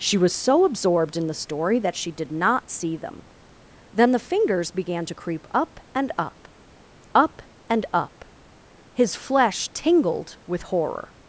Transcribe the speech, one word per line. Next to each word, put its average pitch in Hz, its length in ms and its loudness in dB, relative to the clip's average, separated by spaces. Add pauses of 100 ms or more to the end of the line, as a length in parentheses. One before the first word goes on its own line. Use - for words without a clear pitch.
She - 140 0
was 180 160 4
so 311 320 4
absorbed 175 500 0
in 165 120 -2
the 156 80 -4
story 165 420 -2
that 196 180 -2
she - 160 -6
did 151 200 -8
not 180 400 0
see 165 260 -4
them. - 300 -14 (680)
"Then 247 200 6
the 240 40 2
fingers 233 540 0
began 175 340 -4
to 160 100 -10
creep 160 380 -8
up - 260 -2 (160)
and 269 240 -2
up, - 300 -8 (640)
up - 280 2 (260)
and 226 240 0
up. - 320 -2 (680)
His 247 200 2
flesh 254 600 0
tingled 214 720 2
with 175 160 -4
horror." 151 500 -2 (160)